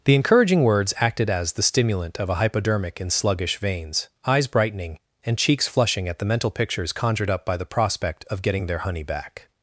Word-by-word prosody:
The 140 0 +8
encouraging 185 - +5
words 100 -4 +3
acted 115 -1 +1
as 90 -3 -1
the - - -5
stimulant 100 -7 +1
of 100 - -3
a 90 - -1
hypodermic 105 -4 -1
in 90 -2 -6
sluggish 90 -2 +1
veins, 85 -6 -3 0.2
eyes 135 +2 +3
brightening 100 -9 -1 0.3
and 115 0 -1
cheeks 145 +1 +3
flushing 105 -7 +1
at 85 -1 -6
the 100 - -4
mental 115 +1 0
pictures - - -3
conjured 110 -3 -1
up 95 -2 -2
by 90 - -2
the 90 - -7
prospect - - -2
of 105 -3 -5
getting 95 -2 -2
their 85 -2 -3
honey 90 -5 -5
back. - - -9
100 Hz, 200 wpm, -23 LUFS, 90-115 Hz, 0.3 s, The